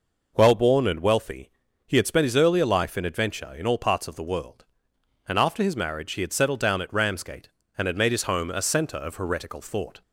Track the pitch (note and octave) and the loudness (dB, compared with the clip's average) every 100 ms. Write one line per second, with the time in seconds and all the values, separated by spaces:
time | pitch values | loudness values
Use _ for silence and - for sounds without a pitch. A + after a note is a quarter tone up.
0 | _ _ _ - A2+ G#2+ A#2+ C3+ A#2 D#2+ | _ _ _ 6 6 6 4 4 2 0
1 | F#2 A2 - C2 C2 _ _ _ _ C3 | 2 0 -2 -16 -16 _ _ _ _ 0
2 | - D#3+ C#3 B2 E3 F3+ C3+ F#2+ E2+ - | 2 0 2 4 4 4 2 2 2 -4
3 | F2 F#2 A2 - C2+ C2+ G#2 A#2+ A2+ F2+ | -4 -2 -4 -4 -14 -6 -2 0 0 0
4 | - D#2+ E2 F2+ B1+ _ _ _ _ _ | -4 -10 -4 -4 -6 _ _ _ _ _
5 | _ _ - F#2+ C#3+ - G3 C#3 D#2+ D#2 | _ _ -2 2 2 2 -2 -2 -4 -6
6 | D2+ - F2 - C#3 C3 A2 F#2+ F2+ G#2 | -8 -6 -6 0 0 2 0 0 -2 0
7 | G#2+ F#2 - - _ _ _ - F#2+ F2 | 0 -2 -10 -16 _ _ _ -4 -4 0
8 | A#2 A#2 - F2+ E2+ F2+ - D#3 D#3+ D#2 | 0 0 -2 -2 -2 -4 -2 -2 -2 -6
9 | D2+ - F2+ E2+ - D#2 - G#2+ - - | -10 -6 -4 -4 -6 -14 -8 -6 -6 -12
10 | _ | _